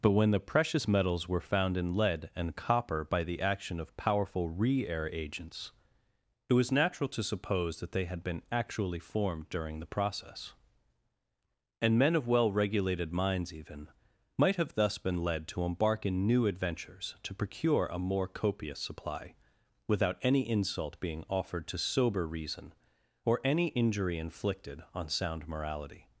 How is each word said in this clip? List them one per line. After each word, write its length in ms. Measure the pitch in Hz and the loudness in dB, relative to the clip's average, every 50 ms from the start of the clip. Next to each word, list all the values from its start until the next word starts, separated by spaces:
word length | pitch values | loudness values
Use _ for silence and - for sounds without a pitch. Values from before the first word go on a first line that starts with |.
But 100 | - 107 | 6 6
when 200 | 98 104 107 107 | 6 6 6 6
the 80 | 104 95 | 4 4
precious 480 | - - - 151 160 - - 151 - | 0 2 2 2 2 2 0 0 2
metals 420 | 107 101 98 92 92 87 87 85 - | 4 4 4 4 2 0 0 -2 -2
were 120 | 90 87 | -2 -2
found 360 | - - 104 98 95 92 90 | 0 0 0 2 2 2 0
in 160 | 90 87 87 87 | 0 0 0 2
lead 380 | 101 110 98 85 78 80 - _ | 2 2 2 0 -2 -6 -10 _
and 200 | 90 85 82 - | -4 -4 -4 -6
copper 480 | - - - 120 120 - - 80 78 76 | -8 0 2 2 2 2 -2 -4 -4 0
by 200 | - 92 87 82 | 0 0 0 0
the 180 | 85 87 78 | -2 -2 -2
action 380 | 92 98 98 - - - 90 82 | 0 -2 -2 -2 -4 -6 -6 -6
of 160 | 80 - _ | -6 -8 _
powerful 520 | - - 110 104 104 101 - - 92 87 82 | -2 0 2 2 2 0 0 -2 -2 -2 -2
re 380 | 82 90 110 127 139 135 113 | 0 0 2 2 2 0 0
air 200 | 85 82 80 78 80 | -2 -2 -2 -2 -4
agents, 640 | - 82 78 73 - - 82 76 - - - - _ _ _ _ _ _ _ _ _ _ _ _ _ _ _ - | -4 -4 -6 -6 -8 -10 -10 -10 -12 -12 -12 -12 _ _ _ _ _ _ _ _ _ _ _ _ _ _ _ 4
it 40 | 127 | 4
was 180 | 123 123 - | 4 4 4
natural 360 | 131 139 156 180 - - 147 131 | 4 4 4 2 0 -2 -4 -4
to 140 | - - 104 | -2 -4 -2
suppose 560 | - 107 92 - - 101 90 87 85 80 - | -2 -4 -6 -2 0 0 0 0 -2 -4 -6
that 120 | 87 82 | -8 -4
they 140 | - 95 92 | -2 -2 -2
had 180 | 85 92 85 85 | -2 -4 -4 -4
been 180 | 92 82 80 - _ | -4 -4 -4 -6 _
actually 480 | 117 120 110 - - - 101 92 87 82 | -4 -4 -4 -2 -2 -2 -2 -2 -2 -6
formed 480 | - - - 110 104 95 85 80 80 _ | -8 -4 -2 0 0 0 -2 -4 -8 _
during 300 | - 85 80 78 78 78 | -4 -4 -4 -4 -6 -8
the 60 | 80 | -8
process; 680 | - - 104 101 101 98 - - - - - - - - _ _ _ _ _ _ _ _ _ _ _ _ _ _ _ _ _ _ _ _ _ _ _ _ _ | -6 -2 -2 -2 -2 -2 -6 -12 -12 -16 -16 -16 -16 -18 _ _ _ _ _ _ _ _ _ _ _ _ _ _ _ _ _ _ _ _ _ _ _ _ _
and 200 | 117 113 113 113 | 2 4 6 6
men 160 | 131 156 170 | 4 4 4
of 120 | 160 123 | 2 2
well 240 | 120 120 120 117 107 | 4 4 4 4 4
regulated 640 | 98 104 104 101 107 104 95 95 92 87 87 78 85 | 4 2 2 4 2 2 2 2 0 0 -2 0 2
minds 400 | 87 92 98 95 90 87 - 78 | 2 2 4 2 0 -2 -4 -6
even 360 | 78 76 - 78 73 76 - - _ _ _ _ _ _ _ _ | -12 -12 -12 -12 -12 -12 -14 -18 _ _ _ _ _ _ _ _
might 180 | - 139 185 196 | 2 2 2 4
have 180 | - 165 - - | 0 -2 -2 2
thus 240 | - 107 101 - | 2 2 2 0
been 260 | - _ 95 90 87 85 | -2 _ -2 0 0 0
led 240 | 87 82 80 80 | 0 0 -2 -4
to 160 | - - 90 87 | -6 -4 -2 -2
embark 400 | 87 87 - 107 107 92 90 - | -2 0 2 2 2 2 0 -2
in 220 | 98 92 92 95 | -2 0 2 2
new 220 | 107 120 127 120 | 2 4 4 2
adventures 680 | 104 87 92 92 87 82 - - - 95 - - - - - | 2 0 0 -4 -4 -4 -6 -10 -14 -12 -10 -10 -10 -10 -12
to 120 | - - 98 | -12 -12 -4
procure 520 | - 104 98 - - - 165 151 110 90 | -4 -4 -4 -4 -2 0 2 4 4 2
a 120 | 80 85 90 | 0 -2 -2
more 280 | 90 92 98 98 92 | 0 0 0 0 0
copious 520 | 92 _ - - 104 98 - 80 73 69 - | -2 _ 0 0 0 0 0 -8 -8 -8 -8
supply, 560 | - - 82 - - 82 73 78 - - - _ _ _ _ _ _ _ _ _ _ | -10 -10 -10 -8 -6 -6 -6 -6 -8 -12 -16 _ _ _ _ _ _ _ _ _ _
without 300 | - 107 92 101 90 92 - - | 0 2 4 4 2 2 0 2
any 260 | 127 135 139 127 - | 2 2 2 2 2
insult 500 | 117 104 98 - - - 80 73 - - | 0 0 0 0 -2 -4 -4 -4 -4 -4
being 240 | - 87 78 80 - - | -4 -4 -4 -4 -4 -2
offered 380 | 98 95 92 - - 85 82 | -2 -2 -2 -2 -6 -6 -6
to 100 | - - | -6 -6
sober 500 | - - - - 135 127 120 98 98 85 | -4 -4 0 2 2 2 2 2 0 -2
reason, 460 | 80 80 80 78 73 - 82 82 80 - _ _ _ _ _ _ _ _ _ _ | -2 -4 -6 -6 -6 -8 -10 -12 -16 -20 _ _ _ _ _ _ _ _ _ _
or 160 | 117 117 - - | 0 0 2 2
any 240 | 135 147 170 175 | 0 2 2 0
injury 500 | 165 - 127 117 117 101 101 95 90 85 | 0 2 2 2 2 2 2 0 0 -2
inflicted 640 | 80 80 82 - - - 101 95 - - 71 69 76 - _ - | -2 -4 -6 -8 -2 -2 -2 -2 -2 -8 -12 -12 -12 -14 _ -6
on 120 | 90 82 78 | -6 -4 -4
sound 380 | - - 95 82 80 80 76 | -2 -2 -2 -2 -2 -4 -6
morality. 640 | 78 80 78 76 76 76 76 73 71 76 - - _ _ _ | -6 -6 -4 -4 -4 -4 -6 -8 -10 -12 -18 -20 _ _ _